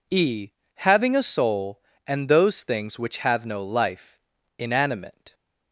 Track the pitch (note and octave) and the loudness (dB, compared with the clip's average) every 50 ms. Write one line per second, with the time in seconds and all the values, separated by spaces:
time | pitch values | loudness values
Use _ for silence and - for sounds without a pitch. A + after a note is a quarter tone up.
0 | _ _ F#3+ F#3+ E3+ C#3 A#2 G#2+ G2+ G#2 _ _ _ _ _ - - F#3+ G3 G#3+ | _ _ 0 0 0 0 -2 -6 -10 -14 _ _ _ _ _ -2 4 4 4 4
1 | A#3 B3+ C4 C#4 C4 - - - C3 A2+ G#2 G2 G2 G2 G2+ _ _ _ _ _ | 4 2 0 0 0 0 0 2 2 2 0 -2 -4 -8 -10 _ _ _ _ _
2 | _ - C#3 C#3+ C#3 C3+ D3 D#3+ F#3 G#3 G3 - - - A#2+ G#2+ G#2 G#2+ - - | _ -6 -6 -6 2 4 6 6 6 4 2 -2 -2 -2 -4 -4 -4 -8 -8 -6
3 | A#2 A#2 - - - C3 A#2+ A#2 A2+ A2+ G#2 G2+ G2 F#2+ A2 A#2+ A2+ F#2+ F#2 - | -6 -6 -6 -2 0 0 0 0 -2 -6 -8 -8 -8 -4 0 0 0 0 -4 -8
4 | - - - _ _ _ _ _ _ _ _ - A#2+ A#2 A#2+ C3 C#3+ C#3+ B2+ G2 | -18 -20 -20 _ _ _ _ _ _ _ _ -10 -6 -2 0 0 0 0 -2 -6
5 | F2 - _ _ _ - _ _ _ _ _ _ _ _ | -8 -16 _ _ _ -20 _ _ _ _ _ _ _ _